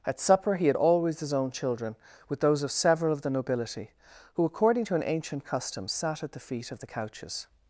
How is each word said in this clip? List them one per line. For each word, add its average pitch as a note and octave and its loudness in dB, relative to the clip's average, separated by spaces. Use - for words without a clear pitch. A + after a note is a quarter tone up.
At E3+ -4
supper F#3+ 4
he F3 0
had C#3 6
always E3+ 4
his C#3+ -4
own C3+ 0
children, A#2 -4
with C#3 -4
those D3 4
of C3+ -4
several E3 2
of C#3+ -2
the C#3+ -2
nobility, B2 -2
who, E3+ 2
according A3+ 2
to F3+ -2
an - 0
ancient D#3 -4
custom, - -6
sat D#3 -4
at D3+ -8
the B2+ -12
feet B2 -8
of B2 -10
the - -12
couches. - -10